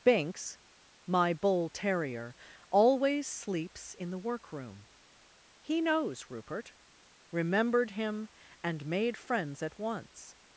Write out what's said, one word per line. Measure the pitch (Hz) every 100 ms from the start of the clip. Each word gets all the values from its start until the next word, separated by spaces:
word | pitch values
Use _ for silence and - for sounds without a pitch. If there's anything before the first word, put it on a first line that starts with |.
Binks, | 247 226 151 - - - - - - -
my | - 180 175
bull | 165 202 180 165
terrier, | - 202 185 143 117 117 - - - -
always | 196 233 269 269 285 -
sleeps | - - 175 165 - -
in | - 175
the | 185
workroom. | 220 240 - 151 123 101 104 - - - - - - -
He | - 330
knows | 330 320 269 127 -
Rupert, | 120 - 160 - - - - - - -
remembered | 170 165 196 233 240 233
him | 196 220 214 220 - - -
and | 170 160 143
made | 175 233 226
friends | - 233 151 139
at | 156 -
once. | 214 208 - - - - -